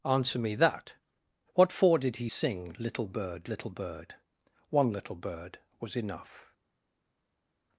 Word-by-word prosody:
Answer 130 Hz, -1 st, +2 dB
me 110 Hz, -3 st, -1 dB
that. -, -, +3 dB, 0.6 s
What 185 Hz, 0 st, +7 dB
for 175 Hz, -4 st, +6 dB
did 130 Hz, -3 st, -1 dB
he 120 Hz, -1 st, -5 dB
sing 100 Hz, -, -2 dB
'little 115 Hz, -1 st, -4 dB
bird, 95 Hz, -2 st, -7 dB
little -, -, -6 dB
bird'? -, -, -9 dB, 0.5 s
One 140 Hz, -5 st, +4 dB
little 100 Hz, -2 st, -7 dB
bird 85 Hz, +1 st, -9 dB, 0.2 s
was -, -, -8 dB
enough. 105 Hz, -6 st, -7 dB
115 Hz, 130 wpm, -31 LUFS, 95-130 Hz, 0.6 s, What